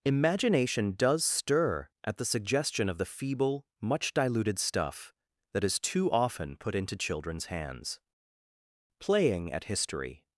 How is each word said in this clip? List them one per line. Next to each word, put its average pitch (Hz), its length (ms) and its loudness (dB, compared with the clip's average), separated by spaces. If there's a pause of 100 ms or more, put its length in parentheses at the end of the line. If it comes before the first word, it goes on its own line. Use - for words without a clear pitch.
Imagination 139 920 2
does 143 260 4
stir 131 640 0 (160)
at 107 140 -4
the 123 80 -4
suggestion 117 640 0
of 85 100 -2
the 92 80 2
feeble, 135 600 0 (160)
much 127 320 0
diluted 113 440 2
stuff - 540 -2 (420)
that 101 120 2
is 95 140 0
too 185 320 0
often 101 440 0
put - 200 -6
into 98 200 -2
children's 82 520 -4
hands.' 73 520 -8 (1000)
Playing 117 520 2
at' 78 140 -6
History. 69 600 -6 (120)